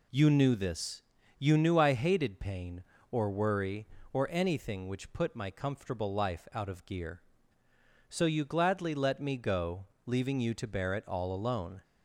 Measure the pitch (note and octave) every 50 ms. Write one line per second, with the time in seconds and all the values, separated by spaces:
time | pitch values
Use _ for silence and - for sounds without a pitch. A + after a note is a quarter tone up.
0 | _ _ - C3 D3+ D3+ D3 C#3+ C#3 C3 B2 G2 G2 F2+ D#2+ - - - - -
1 | _ _ _ _ _ _ _ _ C3 D3 D#3 D#3 D#3 E3 E3+ E3 D3+ C#3+ C3+ G#2+
2 | C3 F3 F#3+ F#3+ D3 A2+ G2 - - G#2 G2 F#2 F2+ F2 F2 F2+ - _ _ _
3 | _ _ - A#2+ G#2+ G2+ G2 G2 G#2+ G#2+ G#2 G2+ G2 F#2+ G2+ G#2 G#2+ - - -
4 | - - - C3 C3+ - E3 E3+ F#3 F#3+ D#3+ B2+ - - G#2 F#2+ F#2 F#2+ G2 F#2+
5 | - - - - E3+ E3 - A#2+ G2+ F#2+ - - - C#3+ C#3 - - - C3 G#2+
6 | A2 G2+ G2 G#2 G2+ F#2+ E2+ D#2+ - - - A2+ G2+ F#2+ F#2 F2+ - - G2 F2+
7 | E2+ D#2+ E2+ F2 _ _ _ _ _ _ _ _ _ _ _ _ _ _ _ _
8 | _ _ - - F3 E3 D#3 D3+ D3 C#3 D3+ E3 E3+ F#3 G3 F#3 F3 E3 D3+ C#3
9 | C3+ C3+ C3 - C#3+ C#3 C#3 B2 A2+ A#2 G2 F2+ E2+ E2+ F2 F#2+ G2 _ _ _
10 | _ - A#2+ B2+ B2+ C3 C#3 C3+ A#2+ A#2 A2+ - - A2 G2 G2 F#2 F#2 F#2+ A2
11 | - - G2 F2+ F2+ F#2 F#2 F#2+ G#2 A#2+ B2+ G#2+ F2 E2+ F#2 G2 _ _ _ _